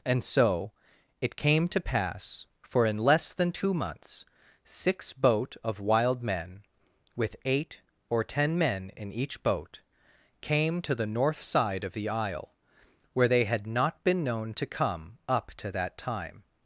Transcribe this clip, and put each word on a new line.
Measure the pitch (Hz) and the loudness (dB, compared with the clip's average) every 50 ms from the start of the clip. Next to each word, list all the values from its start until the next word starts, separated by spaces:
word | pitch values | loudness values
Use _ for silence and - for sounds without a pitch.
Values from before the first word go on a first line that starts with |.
| _ | _
And | 135 127 123 - | 2 0 2 2
so | - - 139 123 107 92 85 95 104 _ _ _ _ _ _ _ _ _ _ | 4 6 6 6 6 4 0 -2 -6 _ _ _ _ _ _ _ _ _ _
it | 131 117 - | -6 -6 -4
came | - - 147 151 156 170 175 | 0 2 4 4 4 2 2
to | - 190 | 0 -2
pass, | - - 131 113 95 87 - - - - - - - _ _ _ | -2 0 0 0 0 -2 -6 -8 -8 -8 -8 -8 -10 _ _ _
for | - - - 127 117 | -20 -2 2 2 2
in | 110 107 | 2 0
less | 107 110 131 151 170 - - - | 2 4 4 4 4 2 -4 -2
than | - 180 180 | -2 -2 -2
two | 175 - - 196 190 | 0 -2 -2 0 0
months, | 165 107 82 76 - - - - - - _ _ _ _ - _ _ _ | 0 -2 -4 -6 -10 -10 -10 -10 -10 -10 _ _ _ _ -20 _ _ _
six | - - - - 175 185 - - - - | -8 -6 0 0 0 0 2 -2 -4 0
boat | 131 135 127 113 104 123 - - - - | 4 4 4 4 4 0 -4 -8 -6 -6
of | 113 104 101 | -6 -6 -2
wild | 101 104 110 113 120 123 131 123 120 | 2 4 4 4 4 2 0 0 -2
men, | 110 95 85 82 90 90 104 101 _ _ _ _ _ _ _ _ _ _ | -4 -4 -4 -6 -10 -14 -18 -20 _ _ _ _ _ _ _ _ _ _
with | 120 113 - - - _ | -2 -2 -2 -2 -6 _
eight | 135 131 139 156 _ - - _ _ _ _ _ _ | -2 -2 -2 -2 _ -14 -20 _ _ _ _ _ _
or | 123 113 110 | -2 0 0
ten | - - 143 147 151 165 | 0 0 0 0 2 2
men | 175 170 135 101 95 92 92 - | 2 0 0 0 -4 -6 -10 -12
in | - 107 101 | -12 -10 -8
each | 90 113 135 - - - _ | -4 -4 -4 -4 -6 -2 _
boat, | 120 98 82 78 - - - _ _ _ _ _ _ _ _ _ _ _ _ | 0 0 0 -2 -12 -20 -20 _ _ _ _ _ _ _ _ _ _ _ _
came | - - 151 151 156 160 165 175 | -4 -2 0 0 2 0 -2 -2
to | 175 - 139 | -2 -2 -2
the | 113 110 | -2 -2
north | 104 107 117 131 151 151 - - | -2 0 0 0 0 0 0 -2
side | - - 151 117 104 95 95 101 | 2 2 2 2 0 -2 -4 -6
of | 92 - | -6 -6
the | 110 104 104 | -4 -4 -2
isle, | 107 113 110 101 87 76 - _ _ _ _ _ _ _ - _ _ _ _ _ _ | -2 -2 -2 -2 -4 -6 -8 _ _ _ _ _ _ _ -20 _ _ _ _ _ _
where | 127 123 | 2 4
they | 117 123 123 117 | 4 6 4 4
had | 98 117 110 104 | 2 0 -2 -2
not | 110 113 120 135 160 - _ _ | -4 0 0 0 0 -2 _ _
been | 185 180 185 156 | 0 2 2 0
known | 127 117 113 110 110 110 | -2 -2 -4 -6 -6 -4
to | - 143 | -6 -6
come | - - - 151 113 90 82 80 87 - _ _ | -6 -2 0 0 0 0 -4 -8 -14 -18 _ _
up | - 131 113 - - - | 0 0 0 0 -4 -16
to | - - 101 | -10 -10 -6
that | 90 95 90 90 _ | -4 -4 -4 -4 _
time. | - - 127 117 101 85 - - - _ _ _ _ _ | -8 -6 -6 -4 -4 -6 -8 -12 -16 _ _ _ _ _